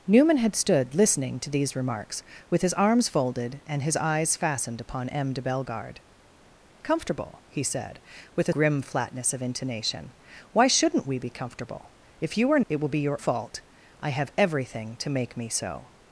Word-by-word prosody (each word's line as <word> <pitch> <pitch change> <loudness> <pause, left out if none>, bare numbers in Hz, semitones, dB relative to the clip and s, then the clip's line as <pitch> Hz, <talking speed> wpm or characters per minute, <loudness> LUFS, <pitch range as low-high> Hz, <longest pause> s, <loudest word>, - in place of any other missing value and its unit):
Newman 280 +10 +8
had 225 -5 +1
stood 140 - +3
listening 155 -11 +4
to 135 - -6
these 140 -2 0
remarks 125 -5 -4 0.3
with 175 0 +1
his 180 -1 +3
arms 220 +6 +5
folded 125 -2 -2
and 145 -2 -3
his 160 0 +2
eyes 155 +2 +2
fastened 125 -8 -2
upon 125 +1 -7
M. 140 0 -3
de 135 0 -6
Bellegarde, 130 0 -5 0.8
"Comfortable?" 320 +2 -3
he - - -5
said, - - -3 0.4
with 175 0 +1
a - - +4
grim 150 -2 +3
flatness 125 0 -1
of 130 -1 -7
intonation. 125 -3 -4 0.4
"Why 235 +5 +7
shouldn't 310 - +4
we 135 -2 -2
be 120 0 -8
comfortable? 125 0 -11 0.3
If 160 +5 -4
you 245 +4 +4
are 300 - +6
it 150 -1 -2
will 150 - 0
be 155 +1 0
your 145 0 -2
fault; - - -3 0.4
I 150 - -4
have 145 -1 -3
everything 130 - 0
to 160 - -4
make 125 -4 -3
me 115 -1 -7
so." 115 - -3
145 Hz, 180 wpm, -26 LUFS, 125-175 Hz, 0.8 s, Newman